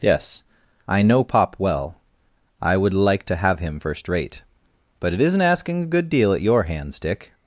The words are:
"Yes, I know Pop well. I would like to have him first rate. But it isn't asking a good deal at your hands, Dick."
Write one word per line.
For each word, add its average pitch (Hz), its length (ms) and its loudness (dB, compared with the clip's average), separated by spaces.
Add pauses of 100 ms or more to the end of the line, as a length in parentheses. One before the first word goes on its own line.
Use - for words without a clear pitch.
"Yes, - 420 0 (440)
I 98 160 2
know 120 200 4
Pop 110 360 2
well. 80 420 -4 (580)
I 87 160 0
would 95 180 2
like 98 320 2
to 92 100 -2
have 92 240 0
him 78 200 -6
first 76 320 -8
rate. 87 340 -4 (580)
But 87 120 -2
it 95 80 -2
isn't 185 200 2
asking 175 420 0
a 170 40 -4
good 170 220 -2
deal 113 240 2
at 85 80 0
your 110 220 2
hands, 76 360 -6
Dick." - 360 -6 (120)